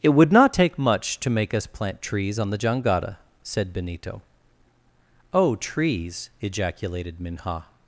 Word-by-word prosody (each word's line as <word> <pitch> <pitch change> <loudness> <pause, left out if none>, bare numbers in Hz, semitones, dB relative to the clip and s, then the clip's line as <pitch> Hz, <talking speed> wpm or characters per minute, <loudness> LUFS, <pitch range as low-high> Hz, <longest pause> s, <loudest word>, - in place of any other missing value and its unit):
"It 150 - +7
would 155 +2 +7
not 260 +6 +8
take 180 -5 +3
much 115 -7 +1
to 130 - -2
make 110 -2 0
us 110 - -1
plant 100 -3 -7
trees 105 +1 -3
on 105 -3 -2
the 105 - -3
jangada," 115 - 0 0.3
said 95 - -4
Benito. 85 -2 -9 1.1
"Oh, 180 - +4
trees!" 95 - -3
ejaculated 90 -3 -5
Minha. 85 -1 -8
105 Hz, 145 wpm, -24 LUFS, 90-130 Hz, 1.1 s, not